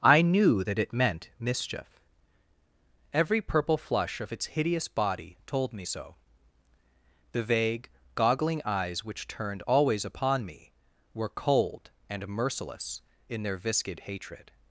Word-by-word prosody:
"I 150 +4 +11
knew 170 - +6
that 100 +3 -2
it 110 - 0
meant 110 -9 +1
mischief. 125 +1 -3 1.1
Every 165 +9 +4
purple 155 -5 +2
flush 155 - -1
of - - -7
its - - -3
hideous 165 +1 0
body 95 -5 -2
told 130 -3 -2
me 100 -4 -9
so. - - -6 1.2
The 120 - 0
vague, 115 +1 +1 0.2
goggling 150 +7 +3
eyes 95 -2 -1
which 105 -2 -7
turned 100 -4 -6
always 135 -7 +4
upon 135 -3 0
me 90 - -15 0.4
were - - -3
cold - - +1 0.2
and 100 0 -5
merciless 120 +6 -3 0.3
in 115 -3 -5
their 100 -2 -2
viscid 100 -3 0
hatred. 100 -1 -10
115 Hz, 135 wpm, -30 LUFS, 100-140 Hz, 1.2 s, I